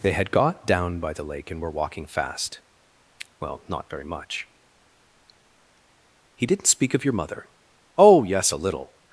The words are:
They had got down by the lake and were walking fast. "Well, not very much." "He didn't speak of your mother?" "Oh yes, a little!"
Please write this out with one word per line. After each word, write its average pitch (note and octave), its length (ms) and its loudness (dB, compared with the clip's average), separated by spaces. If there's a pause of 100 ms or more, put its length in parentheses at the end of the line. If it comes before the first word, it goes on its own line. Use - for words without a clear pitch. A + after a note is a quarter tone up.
They F#2+ 120 2
had F#2 180 -2
got C#3+ 360 0
down F2 340 0
by D#2+ 140 -6
the - 120 -10
lake D2 260 -12
and E2 100 -10
were E2 100 -6
walking D2+ 360 -6
fast. - 540 -8 (800)
"Well, C#2+ 260 -10
not D#2 220 -8
very C#2 160 -12
much." - 440 -12 (1900)
"He B2 120 -4
didn't G3 200 0
speak - 280 2
of C3 80 -2
your C#3 100 0
mother?" - 360 -6 (480)
"Oh F#3 260 10
yes, F#2+ 280 0
a E2+ 60 -4
little!" D2 380 -6 (180)